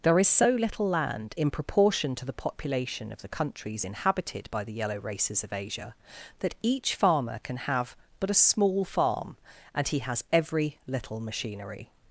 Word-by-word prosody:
There 165 +2 +6
is 195 - +7
so - - +7
little 230 -4 0
land 145 -11 -2
in 150 -2 +1
proportion 150 -2 +2
to 125 +1 -9
the 135 - -5
population 125 -7 -5
of 105 - -13
the - - -12
countries 110 -1 -5
inhabited 185 - -2
by 110 -2 -3
the 110 - -10
yellow 105 -2 -4
races 105 0 -1
of - - -13
Asia 100 +1 -6 0.5
that - - -2
each 250 +3 +1
farmer 145 - +2
can 125 - -7
have 125 -2 -2 0.2
but 195 - -1
a 205 - 0
small 195 -1 +7
farm, - - -1 0.4
and 145 -1 0
he 145 -3 -1
has 120 -1 -3
every 155 -2 +1
little 120 -4 -5
machinery. 110 -2 -7
130 Hz, 175 wpm, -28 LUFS, 110-175 Hz, 0.5 s, is